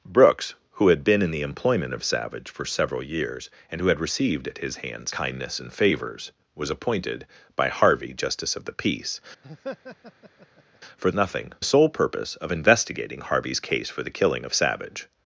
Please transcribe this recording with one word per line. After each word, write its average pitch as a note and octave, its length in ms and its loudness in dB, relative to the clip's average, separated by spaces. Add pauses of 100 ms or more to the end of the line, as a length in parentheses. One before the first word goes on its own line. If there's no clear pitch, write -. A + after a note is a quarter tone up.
Brooks, G2 500 6 (160)
who - 160 4
had D#2+ 160 6
been G#2 180 4
in F2 100 2
the D2+ 120 -4
employment C#2+ 500 -2
of A#1+ 100 -8
Savage A1+ 460 -6
for - 160 -10
several C2+ 380 -2
years, C#2 460 -6 (200)
and E2 100 -8
who F2+ 80 2
had E2 120 4
received D#2+ 480 -2
at - 100 -10
his C2 200 -8
hands A#1 360 -10
kindness C2 500 -6
and C2 120 -12
favors, C2+ 600 0 (240)
was D2+ 140 -4
appointed D2+ 560 -4 (280)
by C2+ 140 0
Harvey, B1+ 460 4
Justice - 420 -4
of - 80 -12
the - 80 -8
Peace, - 480 -4 (1800)
for F#2+ 140 2
nothing F2 400 -2 (120)
sole D#3 260 6
purpose - 460 -2
of D#2+ 160 -8
investigating D#2 680 2
Harvey's C2 380 -2
case - 300 -4
for - 140 -8
the - 80 -8
killing C#2 340 0
of - 100 -6
Savage. - 540 -2 (220)